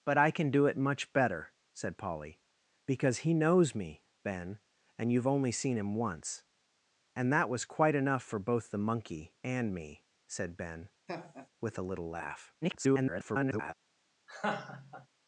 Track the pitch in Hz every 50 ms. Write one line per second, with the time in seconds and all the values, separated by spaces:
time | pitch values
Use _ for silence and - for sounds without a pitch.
0 | _ 147 143 143 147 160 - - 160 139 127 143 143 143 - - 135 139 143 -
1 | - _ _ 139 135 107 92 80 - - _ _ _ _ _ - - 98 87 -
2 | 104 95 85 76 76 78 85 _ _ _ _ _ _ _ _ _ _ - 135 -
3 | - 131 117 - - 160 165 160 156 160 180 185 175 131 - 110 92 80 76 _
4 | _ _ _ _ _ 104 95 90 87 90 104 107 _ _ _ _ _ _ _ -
5 | 113 120 120 123 117 135 139 143 135 127 113 - - 139 123 110 101 101 104 110
6 | 120 104 85 76 - - - - _ _ _ _ _ _ _ _ _ _ _ _
7 | _ _ _ 127 127 123 143 165 165 107 123 120 - - - - 156 156 147 143
8 | 135 139 135 127 - - - 107 95 117 120 117 - - - 101 104 110 113 117
9 | 107 - 87 78 78 82 _ _ - 127 127 127 120 107 92 87 78 73 - -
10 | _ _ _ _ _ _ - - 101 87 87 90 92 85 82 82 95 - _ _
11 | _ - 170 170 - - _ 131 131 _ _ _ 117 110 - - 92 92 95 87
12 | 85 82 82 85 80 73 - - - - _ _ 156 180 - - - 135 135 135
13 | 131 127 - 95 - - 110 135 139 131 113 107 - - - _ _ _ _ _
14 | _ _ _ _ _ - - - - 208 208 202 - - - - - - - -
15 | - _ _ _ _